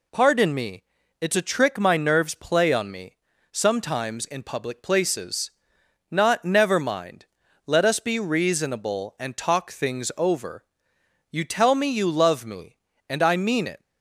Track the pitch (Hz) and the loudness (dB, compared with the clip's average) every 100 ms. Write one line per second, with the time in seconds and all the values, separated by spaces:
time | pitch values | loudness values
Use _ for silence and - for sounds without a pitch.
0 | _ - 262 247 190 139 113 92 _ _ | _ 2 4 4 2 0 -6 -10 _ _
1 | _ _ 160 185 - - 269 269 196 165 | _ _ -2 -2 -2 2 2 4 2 2
2 | 151 160 156 - - 170 170 123 101 95 | 4 2 0 -8 -2 2 2 2 -2 -12
3 | 92 _ _ _ _ - 202 233 151 135 | -16 _ _ _ _ 0 0 0 -4 -4
4 | 113 113 - 139 - 120 117 - - 190 | -4 -8 -10 -12 -10 -8 -8 -10 0 0
5 | 175 - 90 - - _ _ _ _ _ | 0 -4 -6 -8 -8 _ _ _ _ _
6 | _ 170 220 240 180 202 208 185 131 98 | _ 2 2 2 2 2 4 2 0 -6
7 | 90 - _ _ _ _ - 156 208 220 | -10 -20 _ _ _ _ 0 2 4 0
8 | 233 226 190 156 180 165 147 120 104 101 | -2 -4 0 0 0 0 -4 -4 -4 -4
9 | 101 _ 131 127 - 175 - - 135 127 | -6 _ -10 -6 0 -2 -2 -6 -4 -4
10 | 120 - 180 165 90 82 _ _ _ _ | -8 -2 0 0 -4 -14 _ _ _ _
11 | _ _ _ 156 160 - 240 269 285 233 | _ _ _ -8 -6 2 4 4 0 0
12 | 190 151 165 143 113 95 80 _ _ _ | 0 4 2 2 -6 -14 -16 _ _ _
13 | _ 143 165 175 202 247 139 - _ _ | _ 0 2 2 0 -2 -2 -8 _ _